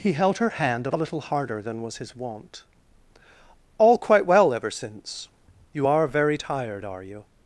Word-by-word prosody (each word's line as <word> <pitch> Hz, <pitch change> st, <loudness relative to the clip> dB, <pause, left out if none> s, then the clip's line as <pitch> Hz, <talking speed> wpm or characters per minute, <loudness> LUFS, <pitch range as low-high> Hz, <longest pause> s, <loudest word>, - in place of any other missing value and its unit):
He 200 Hz, -3 st, 0 dB
held 190 Hz, +1 st, +1 dB
her 230 Hz, 0 st, +1 dB
hand 130 Hz, -, -2 dB
a -, -, -2 dB
little 160 Hz, -1 st, -5 dB
harder 135 Hz, -8 st, -5 dB
than 115 Hz, +1 st, -9 dB
was 115 Hz, -1 st, -10 dB
his -, -, -14 dB
wont. 120 Hz, -3 st, -13 dB, 1.1 s
'All 225 Hz, +1 st, +7 dB
quite 210 Hz, -2 st, +4 dB
well, 190 Hz, +3 st, +6 dB
ever 115 Hz, -, -5 dB
since. 105 Hz, -5 st, -11 dB, 0.5 s
You 140 Hz, -2 st, -1 dB
are 155 Hz, +3 st, +3 dB
very 150 Hz, +2 st, 0 dB
tired, 125 Hz, -9 st, -7 dB
are 95 Hz, -2 st, -12 dB
you? 100 Hz, +2 st, -17 dB
140 Hz, 175 wpm, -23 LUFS, 115-165 Hz, 1.1 s, All